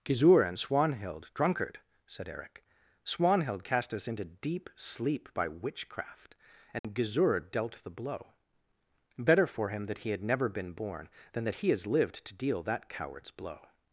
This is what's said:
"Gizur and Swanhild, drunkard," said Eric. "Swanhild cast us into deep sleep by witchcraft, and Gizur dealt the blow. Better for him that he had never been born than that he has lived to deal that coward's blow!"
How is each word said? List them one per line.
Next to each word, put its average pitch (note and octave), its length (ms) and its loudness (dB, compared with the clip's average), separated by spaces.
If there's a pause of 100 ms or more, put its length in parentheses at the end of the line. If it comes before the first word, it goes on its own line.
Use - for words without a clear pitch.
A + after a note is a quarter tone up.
"Gizur C#3+ 380 8
and F2+ 160 2
Swanhild, G#2+ 760 0
drunkard," D#3+ 440 0 (280)
said - 200 -10
Eric. D2 360 -12 (400)
"Swanhild E3 600 2
cast B2 300 0
us G#2+ 140 -4
into G#2+ 180 -4
deep A2+ 500 -6
sleep - 600 -4
by F2+ 120 2
witchcraft, - 880 -10 (380)
and A2 200 -6
Gizur A2+ 480 2
dealt A2+ 420 -6
the G#2+ 80 -10
blow. A#2 360 -8 (920)
Better D#3+ 280 6
for G#2+ 240 -4
him G#2 160 -4
that G#2 140 -4
he A2 120 -4
had G2 120 -4
never B2+ 240 2
been F#2+ 240 -4
born E2+ 380 -8 (240)
than A#2 100 -2
that A2 120 -2
he G3+ 140 0
has G#2 160 0
lived A2+ 400 0
to - 80 -10
deal G#2 300 -4
that A2 240 -4
coward's C#2 440 -10
blow!" - 360 -12 (260)